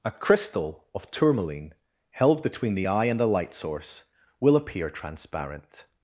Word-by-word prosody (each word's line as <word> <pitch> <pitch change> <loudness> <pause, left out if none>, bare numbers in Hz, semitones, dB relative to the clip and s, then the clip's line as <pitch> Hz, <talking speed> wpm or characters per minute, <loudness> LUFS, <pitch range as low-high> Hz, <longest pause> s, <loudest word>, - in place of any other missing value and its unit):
A - - -2
crystal 75 0 +2
of - - -9
tourmaline 80 - 0 0.3
held 150 +4 +3
between 120 -7 -2
the 95 0 -2
eye 105 +3 +1
and 120 0 0
the 120 - +4
light 110 - 0
source 75 -1 -3 0.4
will 145 +3 +7
appear 150 0 -3
transparent. 75 -1 -8
100 Hz, 150 wpm, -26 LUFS, -, 0.4 s, will